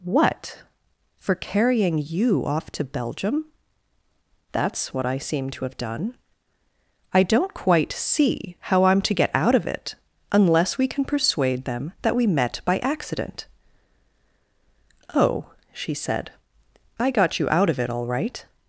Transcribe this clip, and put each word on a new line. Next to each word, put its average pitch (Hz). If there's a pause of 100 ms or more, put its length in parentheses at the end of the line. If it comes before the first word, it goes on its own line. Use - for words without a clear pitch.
What, - (560)
for -
carrying 208
you 160
off 151
to -
Belgium? 160 (1040)
That's -
what 131
I 131
seem 135
to -
have 131
done. 127 (960)
I 190
don't 247
quite 170
see -
how 185
I'm 190
to -
get 170
out 190
of 185
it - (360)
unless 180
we 262
can 269
persuade 131
them 127 (120)
that 233
we 247
met 143
by 185
accident."" - (1700)
Oh," 160 (220)
she -
said, - (680)
"I 262
got 196
you 151
out 180
of 139
it 120
all 120
right." 131 (240)